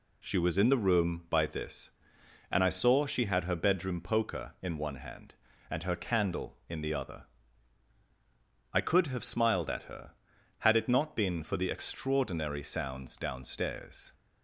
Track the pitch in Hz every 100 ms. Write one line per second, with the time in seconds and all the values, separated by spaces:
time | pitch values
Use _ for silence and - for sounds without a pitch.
0 | _ _ - 92 87 85 113 131 98 90
1 | 85 85 - 80 78 69 58 - - _
2 | _ _ - - _ 92 92 - 123 135
3 | 143 - 104 92 87 87 101 95 92 87
4 | - 110 110 67 58 - 92 78 76 65
5 | 65 52 - - _ _ - 85 90 87
6 | - 113 101 78 60 - - 82 78 73
7 | 67 52 - _ _ _ _ _ _ _
8 | _ _ _ _ _ _ _ 95 - 175
9 | 160 127 - 120 117 95 71 60 - 55
10 | - _ _ _ _ _ 110 110 110 127
11 | 156 - 98 85 82 92 92 87 - -
12 | 135 135 120 80 78 73 71 85 71 65
13 | 65 - 76 65 65 - 87 57 50 -
14 | - _ _ _